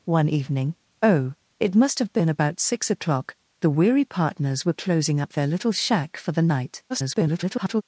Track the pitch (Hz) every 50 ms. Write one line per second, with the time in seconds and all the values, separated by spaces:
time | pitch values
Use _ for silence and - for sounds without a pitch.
0 | _ - 165 165 151 151 151 147 135 - 139 135 131 143 170 _ _ _ _ _
1 | - 226 185 143 131 127 139 _ _ _ _ _ - 202 180 214 262 277 - -
2 | 247 190 _ 185 170 160 156 - 151 147 151 - - - 240 - - - 208 _
3 | - 165 147 131 - - - _ _ _ _ _ - 160 143 151 170 220 254 285
4 | 277 _ - 180 165 147 - - 143 139 135 131 - 175 156 - - 190 170 160
5 | 147 156 147 143 143 - - - 147 143 160 185 - 233 196 - - - 240 175
6 | 143 - - - - - 151 165 165 165 151 131 123 - - - _ _ 254 -
7 | 139 131 - - 170 147 160 175 - 185 - 247 - 180 - 220 -